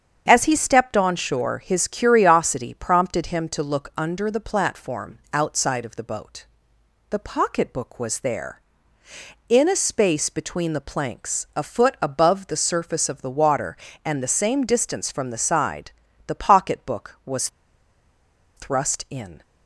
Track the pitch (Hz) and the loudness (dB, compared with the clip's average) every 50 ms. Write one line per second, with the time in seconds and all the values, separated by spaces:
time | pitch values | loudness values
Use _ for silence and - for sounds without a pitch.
0 | _ _ _ _ _ - 233 240 - 311 311 285 - - 277 254 254 - - 208 | _ _ _ _ _ 6 6 6 6 2 0 0 2 4 4 4 4 4 0 0
1 | 185 185 180 175 - - 147 127 120 120 117 117 - - 190 170 - - - - | 2 2 -2 -4 -4 -4 -2 -2 -2 -2 -4 -6 -4 -4 -2 -2 -2 -4 -4 0
2 | 240 240 240 226 196 170 165 165 160 - - 131 123 120 - _ - - 180 175 | 2 4 6 6 8 6 6 6 4 0 -4 -4 -8 -10 -12 _ -2 2 2 2
3 | 185 180 - 175 156 - 180 165 165 156 - - 151 143 147 139 139 - _ - | 2 2 -2 -4 -4 -2 -4 -6 -4 -4 -4 -6 -4 -2 -4 -4 _ -8 _ -6
4 | 156 160 175 180 202 214 214 226 208 - - 208 180 139 - - - - 123 104 | -4 -4 -4 -4 -6 -4 -4 -6 -8 -2 -2 0 0 0 -2 -6 -10 -8 -8 -8
5 | 82 82 104 - _ _ - 147 151 - - - - 147 131 123 113 110 - - | -8 -12 -16 -20 _ _ -2 -2 -2 0 -2 -2 -2 -2 -2 -2 -6 -8 -12 -12
6 | 113 - 113 104 - - - - - _ _ _ _ _ _ _ _ _ _ _ | -10 -8 -8 -10 -10 -14 -20 -20 -20 _ _ _ _ _ _ _ _ _ _ _
7 | _ _ - 208 _ - - 294 359 466 - - 165 - - 135 117 _ - - | _ _ -6 -6 _ -6 -2 -2 -2 0 0 -4 -4 -2 -4 -10 -10 _ -8 -8
8 | 120 113 - - - 127 113 92 67 65 - _ _ _ _ _ _ _ _ _ | -6 -6 -6 -4 -4 -4 -4 -4 -6 -10 -12 _ _ _ _ _ _ _ _ _
9 | _ - - - - - - _ _ _ 226 254 294 349 392 349 - - - - | _ -20 -20 -20 -20 -20 -20 _ _ _ 4 4 6 4 2 0 -2 -2 2 2
10 | 214 185 156 147 - - _ 156 151 - - 180 170 165 156 143 _ - - - | 2 2 2 0 -2 -4 _ -6 -8 -6 -6 -4 -4 -2 -4 -4 _ -6 -6 -6
11 | 143 123 95 - - - - - - _ _ 143 147 - - - 240 269 - _ | -4 -6 -8 -10 -10 -8 -6 -6 -8 _ _ -8 -8 -6 0 2 2 2 2 _
12 | - 147 135 - 165 165 196 196 190 - 160 - - - 175 170 165 - 165 160 | -4 -4 2 4 4 4 4 2 -4 -8 -6 -4 -2 -2 -2 -4 -4 -4 -4 -2
13 | - - 139 - - 131 127 143 156 151 143 123 107 82 - - - - - _ | -2 -4 -4 -6 -8 -6 0 2 4 4 4 2 -2 -8 -10 -14 -20 -20 -20 _
14 | _ 160 151 139 123 127 - - 208 214 262 285 254 208 233 240 - - - 107 | _ -4 -4 -4 -2 -2 -2 0 0 0 0 0 2 2 0 0 0 -4 -6 -8
15 | - - - - 131 127 113 110 - - 175 156 139 107 78 73 - - _ _ | -8 -8 -6 -6 -6 -6 -4 -4 -2 0 0 0 0 -2 -4 -8 -12 -16 _ _
16 | _ _ _ _ _ - 151 _ - - 202 185 - - 147 - _ - 120 98 | _ _ _ _ _ -10 -10 _ 6 6 6 6 6 0 -6 -6 _ -8 -8 -8
17 | _ - - _ _ - 135 127 - - _ _ _ _ _ _ _ _ _ _ | _ -16 -20 _ _ -8 -6 -4 -6 -6 _ _ _ _ _ _ _ _ _ _
18 | _ _ _ _ _ _ _ _ _ _ _ _ - - 139 131 147 - - - | _ _ _ _ _ _ _ _ _ _ _ _ -8 -4 -4 -2 -2 -2 -6 -6
19 | - _ 139 131 110 90 82 71 _ _ _ _ _ | -8 _ -10 -12 -12 -12 -16 -20 _ _ _ _ _